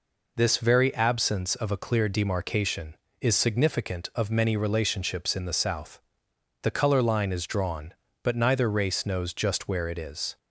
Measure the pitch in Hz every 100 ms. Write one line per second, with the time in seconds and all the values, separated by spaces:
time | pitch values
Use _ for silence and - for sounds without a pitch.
0 | _ _ _ - 117 - 113 123 131 120
1 | 113 120 - 98 92 - 104 101 - 120
2 | 107 104 101 90 - 107 98 - 80 -
3 | _ _ 135 - 123 107 151 - - 90
4 | - - 104 113 113 110 104 110 107 -
5 | 90 87 - 95 90 - 98 82 73 -
6 | _ _ _ _ _ _ - - 143 139
7 | 117 110 98 90 - 104 92 80 78 -
8 | _ _ 123 120 120 131 117 104 98 -
9 | 104 92 87 - 104 - - 92 85 82
10 | 76 73 - - _